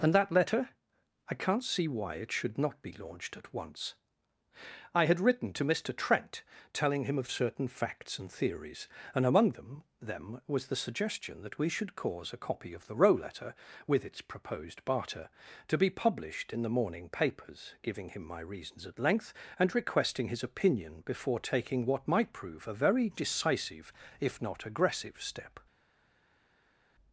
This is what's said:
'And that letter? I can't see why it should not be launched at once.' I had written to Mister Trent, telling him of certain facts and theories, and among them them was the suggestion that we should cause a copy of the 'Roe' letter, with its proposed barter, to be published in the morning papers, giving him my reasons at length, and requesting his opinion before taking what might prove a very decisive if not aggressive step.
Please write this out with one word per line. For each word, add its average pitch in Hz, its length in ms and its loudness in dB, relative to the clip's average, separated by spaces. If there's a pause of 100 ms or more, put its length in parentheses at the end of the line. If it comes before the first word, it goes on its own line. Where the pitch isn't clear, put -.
'And 160 120 6
that 196 160 4
letter? 185 380 4 (580)
I 135 80 -4
can't 202 280 2
see 170 240 0
why 104 280 -2
it 98 160 -6
should 110 260 -2
not 143 240 0
be 90 100 -8
launched 85 460 -10
at - 160 -16
once.' 82 420 -6 (960)
I 170 120 6
had 165 140 6
written 180 340 4
to - 100 0
Mister 139 300 2
Trent, - 500 2 (300)
telling 143 320 2
him 139 120 0
of 127 140 -2
certain 127 360 0
facts - 520 -6
and 95 100 -8
theories, 78 580 -4 (280)
and 127 100 4
among 170 260 6
them 120 320 -12 (180)
them 104 440 -8
was 139 220 -2
the - 80 -2
suggestion - 680 -4
that 104 140 -10
we 156 120 0
should 185 260 -4
cause 87 380 -4
a - 100 -12
copy - 300 -6
of - 140 -14
the 107 100 -8
'Roe' 185 160 10
letter, - 420 -2 (320)
with 139 180 4
its - 180 -12
proposed - 600 -10
barter, 123 440 -2 (400)
to 151 100 2
be 185 120 6
published 143 600 -2
in 117 100 0
the 113 120 0
morning 87 360 0
papers, - 720 -2
giving 101 260 -4
him 95 160 -10
my 85 160 -10
reasons 85 460 -12
at - 120 -12
length, 160 360 2 (240)
and 180 160 4
requesting - 540 2
his 120 140 -2
opinion 87 600 2
before 123 380 -2
taking 127 440 0
what 131 240 0
might 190 240 4
prove 82 340 -10
a 110 80 -4
very 196 360 4
decisive - 840 -2 (260)
if - 220 -2
not 107 240 -4
aggressive - 560 0
step. - 400 -10 (1500)